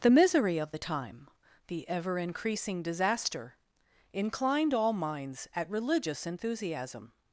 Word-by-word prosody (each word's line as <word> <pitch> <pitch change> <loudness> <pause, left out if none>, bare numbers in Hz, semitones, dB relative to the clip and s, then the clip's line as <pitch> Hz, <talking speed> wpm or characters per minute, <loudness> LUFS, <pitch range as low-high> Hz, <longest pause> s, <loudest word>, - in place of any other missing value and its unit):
The 240 - +8
misery 275 - +8
of 155 0 -4
the 155 0 -8
time, 140 -5 -6 0.4
the 170 -3 -6
ever 180 +1 -1
increasing 190 +1 -3
disaster, 185 +7 0 0.5
inclined 265 +9 +1
all 225 -1 +4
minds 150 - -5
at 170 0 -3
religious 220 - 0
enthusiasm. 170 - -5
180 Hz, 125 wpm, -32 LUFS, 155-225 Hz, 0.5 s, The